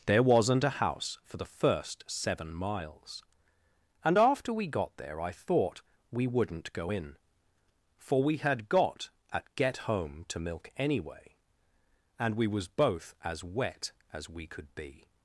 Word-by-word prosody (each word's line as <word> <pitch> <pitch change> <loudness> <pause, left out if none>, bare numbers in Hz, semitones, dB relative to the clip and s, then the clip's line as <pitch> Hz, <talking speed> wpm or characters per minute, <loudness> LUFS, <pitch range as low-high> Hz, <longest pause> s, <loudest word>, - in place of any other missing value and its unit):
There 105 +3 +7
wasn't 125 +2 +7
a 145 - +5
house - - -2
for - - -13
the - - -6
first - - 0
seven 80 0 -3
miles, 90 -2 -7 0.8
and 165 +6 +5
after 245 +2 +6
we 220 -2 -1
got 145 - -3
there 75 +1 -9
I 85 +1 -4
thought 85 - 0 0.3
we 120 +2 0
wouldn't 85 -10 -1
go 85 +3 -5
in, 85 -9 -5 0.8
for 135 -1 +2
we 155 +3 +2
had 140 -8 0
got - - +3 0.2
at - - -3
get 130 -3 +2
home 85 -7 -3
to - - -5
milk 85 -1 -8
anyway, 140 -1 -3 0.8
and 115 -2 0
we 115 +1 +2
was 105 -4 -2
both - - +1
as 85 0 -5
wet 90 -1 -4 0.2
as - - -9
we 85 -1 -12
could 70 -2 -15
be. 70 - -13
105 Hz, 155 wpm, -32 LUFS, 85-130 Hz, 0.8 s, There